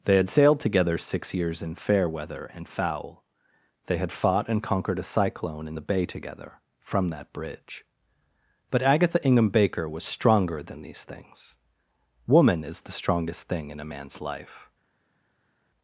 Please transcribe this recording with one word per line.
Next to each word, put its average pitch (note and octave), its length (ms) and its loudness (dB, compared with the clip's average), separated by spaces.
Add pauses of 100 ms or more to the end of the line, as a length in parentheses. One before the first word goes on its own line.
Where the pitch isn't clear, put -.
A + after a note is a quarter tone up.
They G2 100 4
had F#2+ 140 4
sailed D3 300 6
together F2 380 2
six - 360 -6
years E2+ 280 -2
in E2 140 -6
fair G2 340 0
weather D#2 460 -8
and E2+ 120 -12
foul; D2+ 560 -6 (640)
they F2+ 120 0
had E2+ 140 -2
fought G2 380 2
and A2 140 0
conquered F#2+ 340 -2
a F2 60 -6
cyclone E2 640 -2
in D#2 100 -8
the D#2+ 60 -6
Bay F#2+ 240 0
together - 560 -10 (180)
from F#2+ 300 0
that D2+ 240 -8
bridge; - 520 -12 (880)
but B2+ 140 2
Agatha D#3 420 4
Ingham A#2+ 240 6
Baker F#2 400 2
was D#2+ 140 -8
stronger F#2 580 2
than D2+ 200 -14
these - 220 -16
things. - 520 -18 (720)
Woman A#2 360 6
is D#2 180 -10
the - 120 -12
strongest E2+ 540 -2
thing D#2 240 -4
in D2 80 -12
a D2+ 140 -10
man's C#2 280 -12
life. D2 500 -10 (1160)